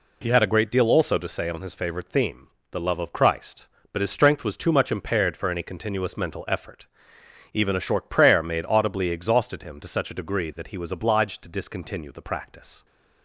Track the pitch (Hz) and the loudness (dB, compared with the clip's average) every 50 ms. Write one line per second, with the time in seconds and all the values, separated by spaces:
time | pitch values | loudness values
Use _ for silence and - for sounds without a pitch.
0 | _ _ _ _ - 117 120 123 110 98 107 107 113 107 - 127 120 113 123 156 | _ _ _ _ -2 2 4 4 4 6 4 2 2 4 2 2 4 6 6 4
1 | 151 - 101 85 85 85 - - 85 85 82 82 92 90 - - 90 87 82 90 | 4 4 0 0 0 -2 -4 -4 -4 -4 -4 -6 -8 -10 -6 -4 -4 -4 -4 -6
2 | - _ - 139 120 85 62 62 - _ _ _ _ _ - 90 85 90 87 82 | -8 _ 0 0 0 0 -4 -10 -20 _ _ _ _ _ -8 -4 -2 -2 -2 -2
3 | 87 - - - 135 110 78 - - - - - - _ _ _ _ _ - 98 | -4 -8 0 4 4 4 4 2 -10 -16 -16 -16 -20 _ _ _ _ _ -2 -2
4 | 98 98 - - 147 143 151 - - 110 - - - 170 156 139 123 - 120 101 | -2 -2 2 6 6 6 6 4 0 -4 -2 0 0 4 4 4 2 2 -2 -4
5 | - - 120 110 98 90 - - - 92 87 87 82 - 95 85 - 107 98 95 | -2 -2 0 2 2 0 -2 -2 -4 -2 -2 -2 -6 -8 -10 -8 -6 -4 -4 -2
6 | 92 87 - 104 95 82 - 80 - - 95 - - - - _ - _ _ _ | -4 -4 -2 -4 -4 -4 -4 -8 -4 -4 -4 -4 -4 -16 -20 _ -20 _ _ _
7 | _ _ - - - - - - - _ - 110 107 95 95 92 - - 110 95 | _ _ -20 -20 -20 -20 -20 -20 -20 _ -2 0 0 2 0 -2 0 0 -2 -2
8 | - _ - - 156 135 104 85 80 82 82 82 85 - 104 110 104 104 95 95 | -2 _ 2 6 6 6 6 4 2 0 -4 -4 -2 2 2 2 2 2 -2 -2
9 | 92 87 85 82 87 104 113 123 113 - - 82 - 82 73 73 - - - 107 | -2 -2 -2 -2 0 2 2 2 0 -2 -10 -12 -12 -14 -14 -12 -10 -4 -4 -4
10 | 92 - - 95 82 82 98 98 85 80 76 - 82 - - 92 87 80 90 78 | -4 -4 -8 -10 -6 -4 -4 -4 -4 -4 -8 -10 -12 -10 -8 -8 -6 -6 -6 -2
11 | 107 113 110 107 110 101 - - - 87 82 98 - - - 95 85 - 101 85 | 0 2 2 2 2 0 -4 -14 -14 -8 -8 -8 -6 -6 -10 -10 -8 -8 -8 -8
12 | 78 71 - 73 - - 92 73 - _ - - - - - - _ _ _ _ | -10 -10 -14 -14 -8 -8 -8 -8 -8 _ -20 -14 -12 -12 -12 -12 _ _ _ _
13 | _ _ _ _ | _ _ _ _